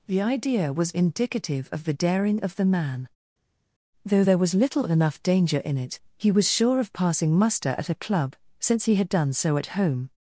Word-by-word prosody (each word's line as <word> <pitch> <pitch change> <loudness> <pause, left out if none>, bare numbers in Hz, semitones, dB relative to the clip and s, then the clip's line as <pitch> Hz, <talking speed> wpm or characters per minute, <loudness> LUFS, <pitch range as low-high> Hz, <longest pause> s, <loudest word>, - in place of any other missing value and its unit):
The 190 -1 0
idea 230 - -1
was 170 +3 -1
indicative 175 - -2
of 155 - -7
the 155 -2 -2
daring 190 +7 0
of 195 -2 -5
the 195 - 0
man, 145 -9 -1 1.0
though 200 -1 +3
there 190 -2 +4
was 185 0 +1
little 270 +6 +2
enough 160 -4 0
danger 180 -5 +2
in 140 -1 -4
it. 125 -1 -7 0.2
He 210 - +2
was 200 -2 +4
sure 250 +3 +3
of 235 -6 -3
passing 165 -2 +1
muster 200 - +2
at - - -6
a 170 - -1
club, 155 -8 -3 0.2
since 230 -2 +2
he 220 -2 +3
had 195 -2 0
done 160 -8 0
so 150 +3 +1
at 145 +6 -5
home. 135 -9 -1
180 Hz, 200 wpm, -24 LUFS, 155-205 Hz, 1.0 s, there